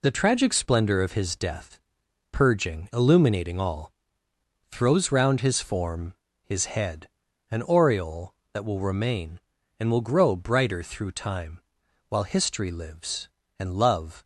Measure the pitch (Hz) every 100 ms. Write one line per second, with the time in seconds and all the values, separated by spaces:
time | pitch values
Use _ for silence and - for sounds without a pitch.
0 | 143 - 196 240 269 - - 117 107 98
1 | 95 - 92 - 90 87 - - _ _
2 | _ _ _ - 135 107 90 80 90 120
3 | 123 175 139 98 85 90 95 80 80 _
4 | _ _ _ _ _ _ _ - 123 170
5 | - 135 135 131 135 120 - 95 85 85
6 | 85 - _ _ _ 98 - 110 95 80
7 | - _ _ _ _ 113 123 175 156 104
8 | 82 82 87 _ _ 107 107 98 98 98
9 | 120 110 80 85 _ _ _ _ 113 120
10 | 110 160 165 92 92 123 127 90 85 -
11 | 101 - 104 92 80 85 _ _ _ _
12 | _ 107 104 190 - - 95 85 80 82
13 | - - - _ _ _ 95 92 120 90
14 | 82 -